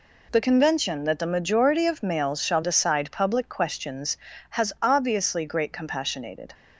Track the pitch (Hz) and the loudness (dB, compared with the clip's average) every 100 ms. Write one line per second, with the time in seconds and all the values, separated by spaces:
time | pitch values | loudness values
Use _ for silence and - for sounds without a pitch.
0 | _ _ - 226 254 254 294 320 - 151 | _ _ -2 0 4 6 6 4 0 -2
1 | 147 156 170 180 175 214 262 311 339 311 | 0 0 0 -2 2 4 4 4 0 0
2 | 190 160 139 147 - 170 170 - 175 147 | -2 0 0 -2 0 0 2 0 2 0
3 | 147 - 196 240 247 - 165 - 147 131 | -2 -2 0 0 -4 -4 -4 -2 -8 -6
4 | 143 - - - - - 214 - 233 277 | -6 -8 -10 -20 -8 -2 -2 0 2 2
5 | 254 214 - 175 151 165 151 - 160 135 | 2 0 0 -4 -2 -2 -2 -6 -6 -6
6 | 139 139 117 - 55 - _ | -4 -6 -10 -12 -16 -18 _